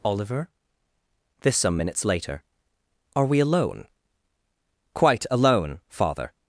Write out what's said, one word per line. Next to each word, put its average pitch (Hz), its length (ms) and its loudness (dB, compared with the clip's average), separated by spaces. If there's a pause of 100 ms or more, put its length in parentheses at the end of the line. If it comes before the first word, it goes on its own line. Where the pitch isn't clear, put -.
"Oliver?" 107 460 -4 (920)
This 135 160 2
some 87 220 0
minutes 82 300 -4
later. 85 380 -4 (720)
"Are 139 100 2
we 143 140 2
alone?" 147 480 0 (1040)
"Quite 143 380 2
alone, 120 560 2
father. 73 460 -4 (160)